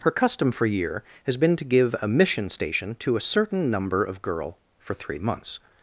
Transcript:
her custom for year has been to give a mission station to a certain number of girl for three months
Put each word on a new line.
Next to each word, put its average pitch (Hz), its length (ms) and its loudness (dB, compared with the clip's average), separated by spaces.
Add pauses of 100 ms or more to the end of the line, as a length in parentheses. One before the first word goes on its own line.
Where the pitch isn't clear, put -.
her 160 100 2
custom 165 400 2
for 117 140 0
year 90 380 -2 (220)
has 127 120 -2
been 165 200 4
to 151 60 -8
give 127 380 4
a 107 60 -2
mission 110 420 2
station 90 460 -4
to 123 200 -2
a 104 60 0
certain 196 480 0
number 98 340 0
of 95 180 -6
girl 82 360 -6 (200)
for - 180 -10
three - 240 -8
months 101 400 -4 (240)